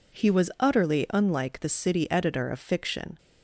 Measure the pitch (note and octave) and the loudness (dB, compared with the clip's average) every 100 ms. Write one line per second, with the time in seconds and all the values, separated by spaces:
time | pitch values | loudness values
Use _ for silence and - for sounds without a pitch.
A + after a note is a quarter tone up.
0 | _ - G#3+ F#3 F3+ - C4+ B3+ E3 D3+ | _ 0 4 4 0 2 2 4 2 0
1 | - G3+ G3+ D3 C3 - D3+ - F3+ F3 | 0 0 2 0 -4 -6 -6 -2 0 0
2 | D#3 E3+ E3+ C3+ B2+ - - F3+ - - | 0 0 0 -2 -4 -6 -4 -4 -2 -8
3 | - - _ _ | -10 -16 _ _